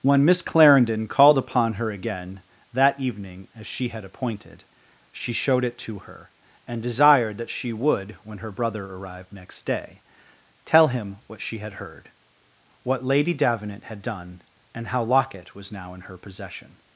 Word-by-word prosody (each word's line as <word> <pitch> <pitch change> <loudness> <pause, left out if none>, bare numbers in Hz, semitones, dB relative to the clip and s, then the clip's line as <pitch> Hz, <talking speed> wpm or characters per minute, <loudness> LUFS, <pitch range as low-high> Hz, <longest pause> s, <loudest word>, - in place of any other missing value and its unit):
When 140 +1 +5
Miss 180 +2 +5
Clarendon 130 -10 +5
called 145 +4 +7
upon 120 -3 0
her 110 +1 -3
again 95 -1 -7 0.3
that 135 +2 +3
evening 100 -7 -7
as 110 -2 -13
she 125 +2 -4
had 110 -2 -10
appointed, 105 +3 -8 0.5
she - - -6
showed 125 +2 +1
it 120 -1 -3
to 110 -3 -8
her, - - -18 0.4
and 120 -1 -6
desired 120 -2 +4
that 115 - -7
she 120 - -4
would, 110 -4 -1
when 105 -1 -12
her 110 -1 -8
brother 110 -1 -4
arrived 95 -1 -12
next 95 -3 -13
day, - - -5 0.6
tell 160 0 +7
him 105 -7 -5
what 110 - -13
she 110 - -5
had 105 0 -9
heard, - - -13 0.7
what 130 0 -2
Lady 145 +6 +2
Davenant 115 -7 -2
had 110 -3 -11
done, 90 -5 -9 0.3
and 115 0 -8
how 125 -2 -1
locket 125 -6 0
was 100 +1 -13
now 90 -3 -11
in 90 - -14
her 90 0 -14
possession. 95 +1 -12
115 Hz, 170 wpm, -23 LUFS, 100-130 Hz, 0.7 s, called